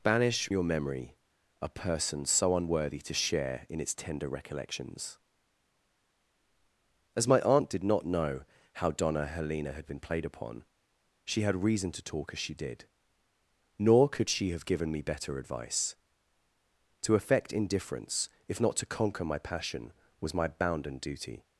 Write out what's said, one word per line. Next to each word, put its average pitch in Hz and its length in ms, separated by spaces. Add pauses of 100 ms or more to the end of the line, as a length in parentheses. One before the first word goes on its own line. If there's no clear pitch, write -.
Banish 117 480
your 95 120
memory 71 520 (440)
a 76 100
person 78 580
so 90 280
unworthy 80 440
to - 140
share 67 560
in 80 120
its - 140
tender 73 340
recollections. - 920 (2000)
As 117 120
my 131 140
aunt 139 280
did 90 140
not 101 220
know 78 380 (320)
how 82 160
Donna 76 360
Helena 76 460
had 76 120
been 71 140
played 82 260
upon, 58 400 (580)
she - 180
had 95 220
reason 98 300
to - 100
talk 73 300
as - 60
she - 160
did: 65 300 (960)
nor 113 280
could - 220
she 95 220
have 85 200
given 82 200
me 78 100
better 73 380
advice. 60 560 (1080)
To 107 120
affect - 380
indifference, 92 760 (180)
if - 140
not 113 160
to - 80
conquer 101 400
my 76 140
passion, - 540 (260)
was - 160
my 80 120
bounden 76 520
duty. 65 440 (160)